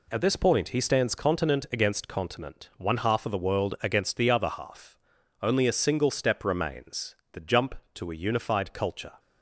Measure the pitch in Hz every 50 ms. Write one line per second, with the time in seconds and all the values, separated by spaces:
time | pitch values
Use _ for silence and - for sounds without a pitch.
0 | _ - 113 110 165 196 - - - 185 160 104 90 - - 123 - - 135 131
1 | 127 120 - - - 147 165 165 165 156 143 139 135 - - 117 107 104 101 -
2 | - - - 98 92 85 - - 78 71 - _ - - _ _ 90 101 117 117
3 | - 113 110 110 - 120 104 92 87 92 98 98 98 101 104 - - 101 110 104
4 | 92 - - - 120 120 120 117 98 80 - - 69 - - - - - _ _
5 | _ _ _ _ _ _ _ _ - 107 131 131 131 120 107 - - 147 151 151
6 | 147 135 - - - 120 107 - - 101 90 90 82 73 67 64 - - - -
7 | - - - _ _ _ - 87 80 80 120 120 131 131 - - _ _ _ -
8 | 90 85 82 80 87 101 117 117 - - 113 98 98 - _ - 107 90 - -
9 | - - - - _ _ _ _